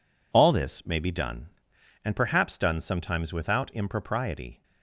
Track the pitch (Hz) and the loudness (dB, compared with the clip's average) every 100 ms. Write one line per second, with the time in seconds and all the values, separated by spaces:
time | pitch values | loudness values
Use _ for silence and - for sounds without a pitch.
0 | _ _ _ 117 160 120 69 - - 82 | _ _ _ 6 8 6 0 -6 -2 0
1 | 87 85 62 58 71 _ _ _ - _ | 0 -2 -4 -6 -12 _ _ _ -20 _
2 | 110 104 117 170 - - 90 82 - 90 | -4 -2 0 0 0 0 0 0 -2 -4
3 | - 85 82 82 80 113 135 113 101 107 | -2 -2 -2 -4 -2 -2 -2 -6 -4 -4
4 | - 110 123 73 62 - _ _ | -4 -4 -4 -6 -10 -14 _ _